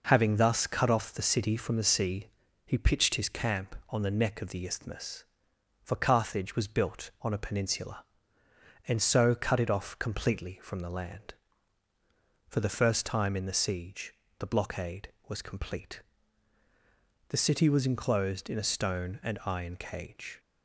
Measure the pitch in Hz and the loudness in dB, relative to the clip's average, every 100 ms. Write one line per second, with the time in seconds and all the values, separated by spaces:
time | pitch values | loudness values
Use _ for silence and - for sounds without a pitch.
0 | - 131 110 107 113 113 - - 123 113 | 6 6 6 6 4 4 -2 0 4 2
1 | - - - - 107 113 - 113 107 - | 0 -4 0 0 0 -2 0 0 2 2
2 | 95 95 - _ _ _ _ 123 - 139 | 0 -2 -8 _ _ _ _ 2 4 4
3 | - - 104 - 120 98 98 - - 110 | 2 0 -4 -2 -2 -2 -4 -12 -6 -2
4 | 101 101 110 - 90 90 90 - - 85 | 0 2 0 0 -8 -6 -6 -8 -10 -10
5 | - - _ _ _ _ _ _ - - | -12 -14 _ _ _ _ _ _ -6 0
6 | - 120 110 107 92 - 101 - 98 - | 4 4 4 -4 -2 -2 0 0 0 -2
7 | - _ 117 104 - 101 98 - - - | -16 _ -4 -4 -2 -2 -2 -4 -6 -12
8 | - _ _ _ _ _ - - - 117 | -18 _ _ _ _ _ -20 -16 -2 0
9 | - 127 120 117 - 123 113 101 - - | 4 6 6 4 2 2 2 0 -2 -6
10 | 120 104 127 101 90 92 - 98 87 90 | -4 0 0 0 -6 -12 -10 -8 -6 -6
11 | 87 95 - - _ _ _ _ _ _ | -6 -10 -16 -20 _ _ _ _ _ _
12 | _ _ _ _ _ - 101 - 117 110 | _ _ _ _ _ -2 -2 2 2 2
13 | - 113 98 98 95 92 - 92 87 - | -2 0 0 0 -2 -2 0 -2 -6 -12
14 | - _ _ _ - 117 - - 87 90 | -14 _ _ _ 0 0 0 -4 -6 -8
15 | - _ - 123 - 98 - - - - | -14 _ -10 -10 -8 -4 -4 -4 -8 -16
16 | - _ _ _ _ _ _ _ _ _ | -18 _ _ _ _ _ _ _ _ _
17 | _ _ _ 135 - 147 156 143 131 120 | _ _ _ -2 0 4 6 6 2 0
18 | - 107 95 92 - 110 104 - 101 90 | 2 2 2 -2 -4 -4 -2 0 0 0
19 | 90 95 113 101 - 90 87 90 - - | -4 -6 -6 -4 -4 -4 -4 -8 -8 -8
20 | - - - - _ _ | -10 -14 -16 -16 _ _